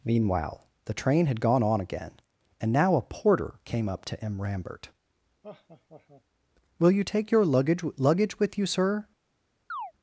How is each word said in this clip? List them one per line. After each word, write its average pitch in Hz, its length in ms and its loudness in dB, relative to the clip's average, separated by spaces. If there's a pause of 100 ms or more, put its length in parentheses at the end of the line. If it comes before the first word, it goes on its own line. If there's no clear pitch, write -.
Meanwhile 104 600 0 (200)
the 107 100 -6
train 156 320 2
had 120 120 -2
gone 120 220 2
on 107 180 2
again, - 340 -8 (460)
and 113 140 -2
now 170 220 2
a 127 60 2
porter - 540 -2 (100)
came 113 220 -2
up 95 180 -6
to - 200 -10
M. 101 180 -6
Rambert. 98 480 -8 (1900)
"Will 170 120 6
you 196 140 0
take 214 260 -4
your 220 160 4
luggage 143 360 2 (140)
luggage 170 420 2
with 208 200 -2
you, 202 80 -2
sir?" 196 400 -2 (960)